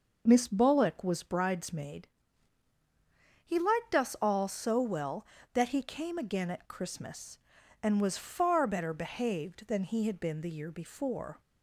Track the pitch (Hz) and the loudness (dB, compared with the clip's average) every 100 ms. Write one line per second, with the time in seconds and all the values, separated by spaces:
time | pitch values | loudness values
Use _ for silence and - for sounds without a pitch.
0 | _ _ 226 240 - 196 254 294 202 - | _ _ 6 6 6 4 6 6 4 2
1 | 185 170 - 175 185 180 - 156 143 165 | -2 -2 -2 -2 0 -2 -6 -8 -8 -12
2 | - _ _ _ _ _ _ _ _ _ | -16 _ _ _ _ _ _ _ _ _
3 | _ _ _ _ _ 339 359 453 480 311 | _ _ _ _ _ 2 4 2 4 2
4 | 254 - 214 196 196 - 233 233 247 165 | 2 0 2 2 -2 -4 0 0 0 -2
5 | 143 170 - - - 247 240 277 - - | -4 -6 -12 -20 -4 0 2 0 -4 -8
6 | 339 339 220 196 180 180 _ - 180 - | -6 -6 -4 -4 -4 -6 _ -10 -10 -8
7 | - - - - _ - _ _ 214 208 | -14 -14 -18 -20 _ -20 _ _ 0 2
8 | 202 - - - 349 339 262 185 165 160 | 2 -2 -10 0 2 4 2 0 -4 -6
9 | 170 - 240 180 165 - - 208 185 226 | -8 -4 -2 -2 -6 -12 -4 -4 -2 -2
10 | 214 190 165 156 170 156 156 165 165 - | -2 -2 -4 -4 -6 -8 -10 -10 -12 -6
11 | 277 185 - 156 _ _ | -4 -4 -8 -12 _ _